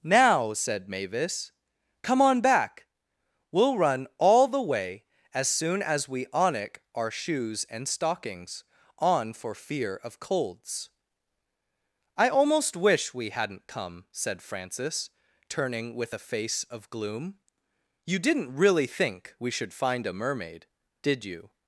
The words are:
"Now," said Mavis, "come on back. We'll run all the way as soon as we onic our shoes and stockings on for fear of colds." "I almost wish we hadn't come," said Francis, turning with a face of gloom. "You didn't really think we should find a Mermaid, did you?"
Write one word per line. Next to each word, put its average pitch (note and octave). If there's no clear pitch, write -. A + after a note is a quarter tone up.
"Now," E3+
said G2+
Mavis, G2
"come B3+
on C4
back. G#3
We'll A#3+
run C#3
all A3+
the C4+
way G#2
as C3
soon F3+
as D3+
we B2+
onic D3
our A2+
shoes A2+
and A#2+
stockings A#2
on C#3
for A2
fear A2
of -
colds." -
"I A3+
almost D4
wish F3+
we A#2+
hadn't G2+
come," F2+
said G2
Francis, G2+
turning A#2+
with A#2
a A2+
face -
of A2+
gloom. A#2
"You F#3
didn't F#3
really E3
think G#2+
we B2
should G#2+
find B2
a F#2
Mermaid, F#2+
did C3
you?" E2+